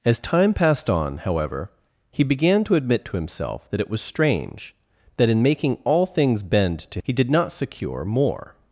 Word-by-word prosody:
As 120 -1 +3
time 180 - +3
passed 155 -7 +2
on, 75 -5 -1
however, 80 -5 -4 0.4
he 145 - +2
began 160 +9 +3
to 200 - +3
admit 125 -7 0
to - - -6
himself 80 -3 -7
that - - -4
it - - -2
was 110 +1 -4
strange 155 -6 -2 0.4
that 120 -2 +4
in 115 0 +3
making 145 -1 +1
all 165 +5 +3
things 145 - +1
bend 95 -3 +1
to - - -9
he - - -3
did 130 0 +1
not 165 +4 +2
secure 65 +5 -7
more. 125 +6 -2
130 Hz, 185 wpm, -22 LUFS, 100-155 Hz, 0.4 s, that